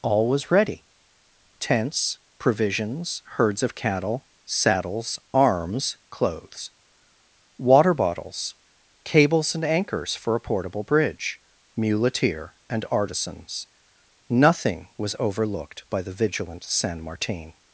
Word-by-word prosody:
All 110 +1 +2
was 140 +3 0
ready 200 +4 +3 0.7
tents, - - +1 0.2
provisions, 110 - -1 0.2
herds 105 -5 +2
of - - -1
cattle, - - -3 0.2
saddles, 95 +5 +1
arms, 125 -3 +2
clothes, - - -4 0.9
water 135 +8 +7
bottles, 85 - -3 0.5
cables 155 +1 +5
and 165 -1 -5
anchors 160 +5 0
for 115 - -1
a - - 0
portable 95 +1 -4
bridge, 150 +7 0 0.4
muleteer 110 +3 0
and 110 -1 -3
artisans. 100 -3 -3 0.6
Nothing 130 - +4
was 105 -1 -3
overlooked 105 0 -3
by 95 - -2
the 95 - -9
vigilant 90 -3 -3
San 85 -1 0
Martin. 80 0 -6
110 Hz, 105 wpm, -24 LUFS, 95-140 Hz, 0.9 s, water